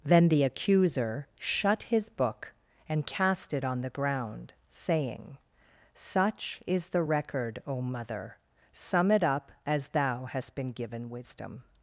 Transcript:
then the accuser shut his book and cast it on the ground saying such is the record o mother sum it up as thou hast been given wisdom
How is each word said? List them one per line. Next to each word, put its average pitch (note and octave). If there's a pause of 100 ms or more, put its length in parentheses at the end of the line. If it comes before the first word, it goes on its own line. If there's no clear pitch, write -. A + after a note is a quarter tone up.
then E3+
the D3+
accuser C#3 (100)
shut -
his A3
book - (360)
and D#3
cast -
it C3+
on B2+
the B2+
ground A#2+ (180)
saying C#3+ (560)
such -
is F3+
the F3
record D3
o C3
mother A#2 (340)
sum F#3
it G#3
up C#3+ (160)
as D3
thou C3
hast -
been C3
given A#2
wisdom A#2+ (180)